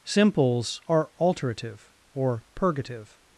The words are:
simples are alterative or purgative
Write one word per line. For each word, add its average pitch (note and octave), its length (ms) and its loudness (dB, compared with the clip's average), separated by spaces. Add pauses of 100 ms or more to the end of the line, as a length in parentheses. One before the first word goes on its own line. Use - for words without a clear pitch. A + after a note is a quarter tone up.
simples C3+ 840 2
are D#3 320 0
alterative A#2+ 720 -4 (220)
or B2+ 320 -2 (100)
purgative C3 640 -4 (180)